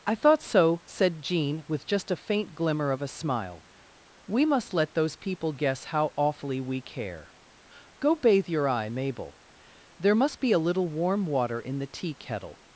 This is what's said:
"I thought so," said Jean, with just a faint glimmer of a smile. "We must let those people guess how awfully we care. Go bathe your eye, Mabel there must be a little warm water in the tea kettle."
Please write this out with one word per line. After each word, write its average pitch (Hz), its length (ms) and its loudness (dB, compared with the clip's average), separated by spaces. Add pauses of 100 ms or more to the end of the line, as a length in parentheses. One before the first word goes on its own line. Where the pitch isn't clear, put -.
"I 214 80 2
thought 302 260 6
so," 170 440 4
said 170 360 0
Jean, 156 460 -2
with 151 180 -4
just 202 240 -2
a 185 60 0
faint 208 400 -4
glimmer 151 360 0
of 131 120 -2
a 139 40 -4
smile. 110 600 -4 (580)
"We 240 200 2
must 294 280 0
let 160 220 0
those 156 200 0
people 180 380 -4
guess 135 320 -2
how 151 320 0
awfully 147 420 -2
we 131 220 -4
care. 90 540 -10 (640)
Go 302 160 2
bathe 202 340 4
your 151 180 0
eye, 113 220 0
Mabel 120 520 -6 (580)
there 202 160 4
must 262 240 2
be 247 120 2
a 190 60 6
little 175 320 2
warm 180 380 0
water 120 340 0
in 135 160 -4
the 135 80 -2
tea 151 300 -6
kettle." 90 480 -8 (120)